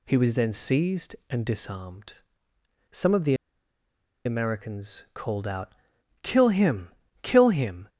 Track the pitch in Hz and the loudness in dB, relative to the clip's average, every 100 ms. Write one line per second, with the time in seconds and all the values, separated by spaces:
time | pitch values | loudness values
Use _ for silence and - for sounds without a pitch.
0 | - 131 123 117 113 107 - 135 175 185 | 0 2 2 0 -2 -2 0 0 0 -4
1 | - - _ 117 117 110 - 95 92 92 | -8 -14 _ -6 -4 -4 -4 -8 -12 -16
2 | - - _ _ _ _ _ _ _ - | -20 -20 _ _ _ _ _ _ _ -2
3 | 180 202 151 131 _ _ _ _ _ _ | 2 2 2 -2 _ _ _ _ _ _
4 | _ _ 123 117 113 107 113 101 101 - | _ _ -6 -4 -2 -4 -8 -10 -10 -12
5 | - - - 104 98 95 95 _ _ _ | -14 -10 -6 -6 -4 -8 -10 _ _ _
6 | _ _ - 262 240 190 196 104 87 _ | _ _ 0 4 4 4 2 2 -8 _
7 | _ _ - 247 247 165 117 87 101 | _ _ 4 6 6 4 -2 -6 -16